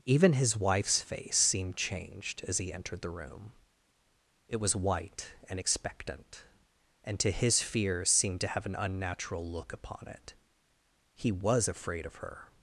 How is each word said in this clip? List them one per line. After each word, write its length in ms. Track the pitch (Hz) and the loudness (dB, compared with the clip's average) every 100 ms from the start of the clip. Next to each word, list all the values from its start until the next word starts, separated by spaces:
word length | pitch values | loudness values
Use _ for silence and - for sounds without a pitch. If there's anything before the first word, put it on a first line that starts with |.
Even 280 | - 139 185 | 4 8 8
his 240 | 131 127 110 | 8 4 4
wife's 440 | 95 95 - - | 4 4 4 0
face 360 | - - - - | 0 -10 0 4
seemed 380 | - 95 92 | 4 2 -2
changed 680 | 90 - 92 87 92 - - - | -2 -4 -4 -6 -10 -8 -8 -2
as 100 | 90 | -2
he 160 | 92 | -2
entered 280 | 92 - 90 | -6 -8 -6
the 100 | 87 | -6
room. 400 | 85 69 - 107 - _ _ _ _ _ _ _ _ _ | -6 -10 -12 -16 -18 _ _ _ _ _ _ _ _ _
It 120 | 117 | 0
was 160 | 104 | 2
white 600 | 104 95 87 87 - - - - | 2 2 2 -2 -10 -12 -16 -8
and 120 | 95 | -4
expectant, 880 | - - - - - 71 - - - _ _ _ _ _ | -2 0 -2 -6 -8 -8 -14 -20 -20 _ _ _ _ _
and 160 | - 101 | -6 0
to 120 | 107 | 0
his 300 | - 120 - | 4 4 4
fears 480 | - 117 98 90 87 | 2 0 2 0 2
seemed 300 | - 101 90 | 2 2 -2
to 60 | 101 | -2
have 180 | 104 | -2
an 100 | 101 | -4
unnatural 720 | 92 101 95 90 90 - 85 85 | -4 -2 -2 -4 -4 -6 -6 -4
look 260 | 85 - | -6 -8
upon 340 | - - - 107 | -12 -12 -12 -12
it. 280 | - - - _ _ _ _ _ _ _ | -14 -18 -20 _ _ _ _ _ _ _
He 160 | - 120 | -2 0
was 360 | 92 98 123 101 | 0 2 2 2
afraid 380 | 90 - 85 | -2 -6 -6
of 120 | - - | -8 -10
her. 320 | - - - _ | -12 -12 -18 _